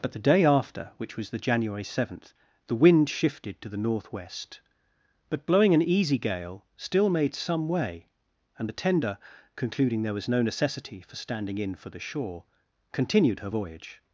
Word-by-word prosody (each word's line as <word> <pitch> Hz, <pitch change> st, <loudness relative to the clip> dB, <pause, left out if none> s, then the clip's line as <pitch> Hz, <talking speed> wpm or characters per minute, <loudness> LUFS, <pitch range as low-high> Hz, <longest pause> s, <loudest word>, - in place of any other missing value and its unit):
But -, -, -4 dB
the -, -, -9 dB
day 145 Hz, -, +6 dB
after, 140 Hz, -5 st, +2 dB
which -, -, -9 dB
was 105 Hz, -3 st, -7 dB
the 115 Hz, -, -6 dB
January 110 Hz, -5 st, -1 dB
seventh, -, -, -5 dB, 0.3 s
the -, -, -1 dB
wind 160 Hz, +3 st, +8 dB
shifted 150 Hz, -, -3 dB
to 110 Hz, -, -11 dB
the 105 Hz, -, -9 dB
northwest, 110 Hz, 0 st, -5 dB, 0.7 s
but 150 Hz, -, -5 dB
blowing 190 Hz, +3 st, +6 dB
an 155 Hz, -, +6 dB
easy 175 Hz, -4 st, +2 dB
gale, 95 Hz, -3 st, -6 dB
still 200 Hz, +2 st, +1 dB
made 155 Hz, -6 st, +1 dB
some 165 Hz, -3 st, -2 dB
way, 155 Hz, -, -3 dB, 0.5 s
and 110 Hz, -, -5 dB
the 110 Hz, -, -6 dB
tender, 165 Hz, -, 0 dB, 0.4 s
concluding 120 Hz, -2 st, -1 dB
there 110 Hz, -1 st, -2 dB
was 105 Hz, +2 st, -6 dB
no 125 Hz, 0 st, +2 dB
necessity 125 Hz, -3 st, -3 dB
for -, -, -15 dB
standing 105 Hz, -5 st, -6 dB
in 100 Hz, -3 st, -4 dB
for -, -, -15 dB
the -, -, -14 dB
shore, 85 Hz, -2 st, -7 dB, 0.5 s
continued 130 Hz, -, +3 dB
her 100 Hz, -, -8 dB
voyage. 100 Hz, -6 st, -7 dB
120 Hz, 175 wpm, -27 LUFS, 105-155 Hz, 0.7 s, wind